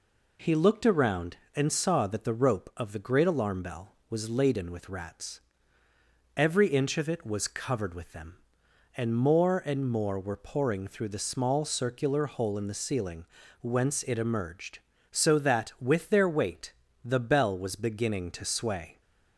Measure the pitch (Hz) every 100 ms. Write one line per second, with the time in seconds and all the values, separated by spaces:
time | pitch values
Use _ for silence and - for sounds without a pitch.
0 | _ _ _ _ - 156 180 - 240 165
1 | 120 92 87 - _ - 147 - - 165
2 | 101 107 - 113 135 95 - - 110 104
3 | 98 131 175 151 104 92 87 82 98 _
4 | _ 113 113 120 139 107 85 87 - 92
5 | 82 - - - _ _ _ _ _ _
6 | _ _ _ - 156 180 202 135 135 -
7 | 151 165 113 104 - - - 120 101 87
8 | 82 - 82 - _ _ _ _ _ -
9 | 117 117 135 160 180 185 147 139 135 113
10 | 104 98 95 101 - 147 139 98 95 -
11 | 110 98 - - 127 143 151 - 123 120
12 | 147 143 147 - 110 101 101 101 - 123
13 | 92 82 85 - - _ 120 123 131 -
14 | - 113 113 113 82 87 - - _ _
15 | _ - 165 151 139 117 110 - 123 165
16 | - 208 185 151 101 80 - _ _ _
17 | 120 131 117 143 113 92 92 - 113 107
18 | 117 101 87 - - - 117 95 78 _
19 | _ _ _